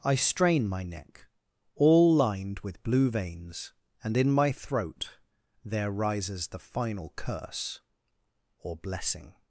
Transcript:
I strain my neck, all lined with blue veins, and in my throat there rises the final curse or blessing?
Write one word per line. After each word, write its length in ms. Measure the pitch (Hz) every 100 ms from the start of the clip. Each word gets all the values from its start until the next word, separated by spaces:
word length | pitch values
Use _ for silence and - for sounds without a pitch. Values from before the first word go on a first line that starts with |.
I 120 | 135
strain 520 | 135 - - 180 160 107
my 140 | 95
neck, 460 | 90 82 - - - _ _ _ _
all 360 | - 147 165 170
lined 500 | 160 117 98 98 98
with 200 | 101 90
blue 300 | 110 127 135
veins, 640 | 110 90 85 87 85 - _ _ _
and 140 | 117 117
in 140 | 135
my 200 | 139 143
throat 680 | - - 131 85 - - - _ _ _ _
there 280 | 107 107 104
rises 560 | 101 107 104 95 95 -
the 120 | 90
final 540 | - 131 117 101 82
curse 640 | - - 95 - - - - _ _ _ _ _ _ _ _
or 180 | 87
blessing? 600 | 82 98 92 - - - - _